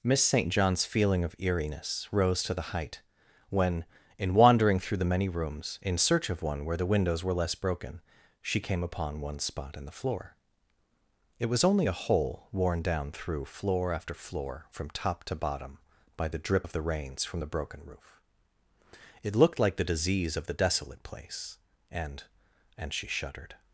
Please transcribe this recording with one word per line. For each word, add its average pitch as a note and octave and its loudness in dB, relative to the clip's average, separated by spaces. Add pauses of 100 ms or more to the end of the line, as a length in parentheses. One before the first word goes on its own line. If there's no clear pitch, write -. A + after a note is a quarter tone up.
Miss C3 4
Saint - 2
John's F#2+ 4
feeling G2 2
of E2+ -4
eeriness E2 -2
rose F#2 4
to - -2
the F2+ -6
height - -6 (480)
when, F2+ 2 (320)
in F#2 0
wandering A2 8
through - -4
the F2+ 0
many F#2 2
rooms D#2 -6
in F#2 0
search E3 0
of - -4
one D2 -4
where E2 -2
the F2+ 0
windows F2+ 2
were F#2 -2
less E2+ -2
broken, - -6 (400)
she - -2
came F2+ -2
upon D2+ -4
one D2 -6
spot C#2+ -8
in C#2+ -12
the D2 -12
floor. - -6 (1000)
It A#2 0
was A#2+ 2
only F#3+ 4
a F#2+ 4
hole E2 0
worn F2+ 2
down D#2 -2
through D2 -6
floor F2+ -2
after D#2 -6
floor, C#2 -8
from - -10
top - -4
to - -6
bottom, C#2 -6 (360)
by E2 -2
the D#2 -4
drip F#2 0
of - -14
the D#2+ -2
rains D2+ -4
from E2+ -6
the D2 -4
broken D2+ -6
roof: - -20 (1040)
it G2+ -2
looked C3 6
like G2+ 4
the F2 0
disease E2+ 0
of D#2+ -4
the D#2 -6
desolate D#2 -2
place, - -12 (320)
and D2+ -6 (540)
and C#2+ -8
she - -8
shuddered. - -8 (180)